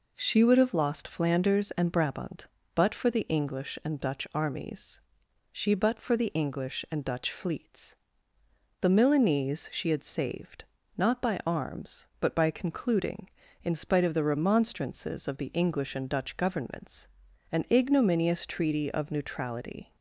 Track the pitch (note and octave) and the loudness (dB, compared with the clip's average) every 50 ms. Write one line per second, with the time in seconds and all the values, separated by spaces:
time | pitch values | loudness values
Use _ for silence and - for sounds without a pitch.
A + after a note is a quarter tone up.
0 | _ _ _ - - - - A3 A3+ A#3 B3+ B3+ C4 B3 - E3 D3 C#3+ D3 - | _ _ _ -6 -4 2 4 6 6 8 8 6 6 4 4 0 2 0 0 -4
1 | - - - - E3 E3+ E3+ F3 F#3 G3 G3+ G3+ G3+ - - - F3 F3 - E3+ | -10 -14 -4 0 2 4 4 4 4 4 2 2 0 -2 0 0 0 2 2 2
2 | D#3+ C#3+ - - C3 - - - - _ _ _ _ _ _ - F3 G#3+ - - | 0 0 -2 -6 -8 -8 -12 -16 -18 _ _ _ _ _ _ 2 2 2 2 0
3 | - A#3+ A#3 A3+ - - D#3+ D3+ D3 C#3 C#3 C3+ C#3 - - - _ D#3 D#3 C3+ | 0 0 2 0 0 2 0 0 0 -2 -4 -6 -6 -8 -10 -8 _ -6 -4 -2
4 | - C3 C#3 - - - - D3+ D#3 D3 C3 - - - - - - - - - | -2 -4 -4 -4 -10 -6 -2 -2 -2 -2 -2 -6 -8 -8 -10 -12 -14 -16 -18 -20
5 | _ _ _ _ _ _ _ _ _ _ _ - - G#3 G#3 F#3+ G#3+ G#3+ B3 - | _ _ _ _ _ _ _ _ _ _ _ -4 0 0 2 4 2 0 0 -2
6 | - - A#3+ A3+ A#3 - - D#3+ D3+ C#3+ C3 C#3 C3 C3 - - - _ D#3+ D3+ | -2 -2 0 0 0 -2 0 0 0 0 -2 -4 -6 -6 -6 -10 -8 _ -6 -4
7 | C3+ - B2 B2+ - - - - - F3+ D#3+ - _ _ _ - - - - _ | -2 -2 -4 -4 -6 -8 -8 -6 -4 -4 -4 -4 _ _ _ -14 -14 -14 -16 _
8 | _ _ _ _ _ _ _ _ _ _ _ _ _ _ _ _ - F3+ F#3 G#3 | _ _ _ _ _ _ _ _ _ _ _ _ _ _ _ _ 2 4 6 6
9 | A#3+ C#4 D4 C#4+ B3 F#3 D3 C#3+ C3+ C3+ D3 - - - - - - E3 D#3+ D3 | 6 6 6 6 4 4 4 2 0 -2 -4 -4 -6 -10 -10 -4 0 0 0 0
10 | - - - - C#3+ A#2 - - - - - - - _ _ _ _ _ _ - | -2 -6 -4 -4 -4 -4 -4 -8 -12 -16 -18 -20 -20 _ _ _ _ _ _ 0
11 | F3+ A3+ B3 - - A#3+ G3+ - - E3 E3+ D#3 B2+ - - - - - - - | 2 2 2 0 0 -2 -2 0 -2 -2 -2 0 -2 -4 -8 -10 -10 -10 -12 -14
12 | - _ _ _ - - - E3+ D#3+ D#3+ - - - E3+ - - - B3 A#3 G3 | -14 _ _ _ 0 0 2 4 2 2 0 -2 -6 -6 -6 -4 -2 0 2 2
13 | - - - - F#3 _ _ _ _ - _ _ - F3 E3+ D#3 - _ G3 F#3 | 0 -2 -6 -8 -14 _ _ _ _ -20 _ _ -4 -4 -4 -4 0 _ 2 4
14 | F3 F3 D3+ D#3+ D3 D3+ D3 D3 D#3+ F#3+ G#3+ A3+ A3+ - - - C#3+ B2 B2 - | 4 4 2 2 2 2 0 2 2 2 4 2 2 0 -2 -6 -6 -6 -6 -8
15 | - - D#3+ F3 - - C3+ - D3 - - E3+ F3 F3 D#3 C#3+ C#3 - - C3+ | -8 -8 -8 -6 -6 -6 -4 -4 -6 -4 0 0 0 2 0 -2 -4 -4 -4 -6
16 | C3 C3 D3 C3+ - - - - F3 F#3 - - A#2+ - - - - - - - | -4 -2 -4 -4 -4 -6 -4 -2 -2 -2 -2 -4 -6 -6 -10 -14 -14 -14 -14 -14
17 | - _ _ - - - - _ _ _ - E3 - - - B3+ B3 C4+ C#4+ C#4 | -14 _ _ -20 -20 -20 -20 _ _ _ -2 -2 0 4 4 4 4 4 4 4
18 | A#3+ F#3+ E3+ E3 E3 E3+ E3+ E3+ - - - - E3+ D#3 D3+ D3+ D3 C#3 - - | 6 4 4 4 2 2 0 0 -4 -8 -4 -2 0 0 0 0 -2 -2 -2 -4
19 | D3 - D#3+ D3 C#3+ - - - C3 B2 A#2 A#2+ - - - - - _ _ _ | -4 -2 -4 -4 -4 -6 -6 -6 -6 -4 -6 -8 -8 -10 -12 -12 -16 _ _ _